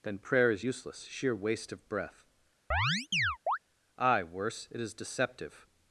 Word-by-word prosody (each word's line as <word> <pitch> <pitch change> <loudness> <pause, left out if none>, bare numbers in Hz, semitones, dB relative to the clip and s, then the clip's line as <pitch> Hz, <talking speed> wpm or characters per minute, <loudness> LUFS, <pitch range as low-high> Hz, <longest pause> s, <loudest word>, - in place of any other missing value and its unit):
Then 105 -2 -5
prayer 125 +4 +5
is 110 0 0
useless; 130 0 -5
sheer 130 -3 -1
waste 110 +1 -3
of - - -14
breath. - - -5 1.7
Aye, 125 -6 +5
worse, 95 +6 -5
it 120 - -8
is 110 -5 -5
deceptive. - - -4
115 Hz, 130 wpm, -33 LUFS, 105-125 Hz, 1.7 s, prayer